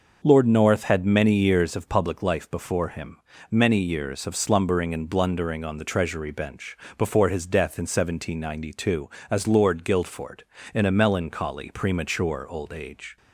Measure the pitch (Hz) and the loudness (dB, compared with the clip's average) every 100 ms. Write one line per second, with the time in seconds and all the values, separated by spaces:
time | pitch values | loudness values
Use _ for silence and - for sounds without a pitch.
0 | _ _ 151 139 120 113 107 107 - 98 | _ _ 6 6 8 6 6 4 2 2
1 | 95 104 107 104 98 90 85 92 - 104 | 4 4 4 4 4 4 2 -4 -2 0
2 | 87 73 98 80 - 85 - 90 85 - | 0 -2 -2 -2 -6 -10 -4 -4 -4 -8
3 | 80 - _ - - 113 117 107 90 80 | -14 -18 _ -20 -2 2 4 2 0 -4
4 | 69 69 - - - 101 90 87 85 80 | -6 -8 -10 -6 0 2 2 0 0 -4
5 | 80 95 92 87 85 80 80 76 80 98 | -4 0 0 -2 -4 -6 -8 -10 -6 -2
6 | 85 82 76 76 73 - - - - - | -2 -4 -10 -8 -10 -12 -20 -20 -20 -4
7 | 107 107 92 92 90 101 82 - 85 - | 0 4 2 0 0 0 0 -4 -4 -2
8 | 87 82 - 80 80 78 78 - - 87 | -2 -4 -6 -6 -8 -8 -10 -6 -2 -2
9 | 67 - - 104 101 110 101 82 87 95 | -6 -18 -4 -2 2 4 4 2 0 0
10 | 85 - 69 - - - - 113 98 98 | -2 -10 -14 -14 -20 -20 -8 -2 0 4
11 | 110 95 80 - 78 69 67 - 101 90 | 2 2 -4 -6 -6 -6 -14 -6 -2 -2
12 | 76 - 87 69 67 80 73 80 69 69 | -4 -2 -2 -4 -8 -10 -10 -12 -14 -16
13 | - - _ | -20 -20 _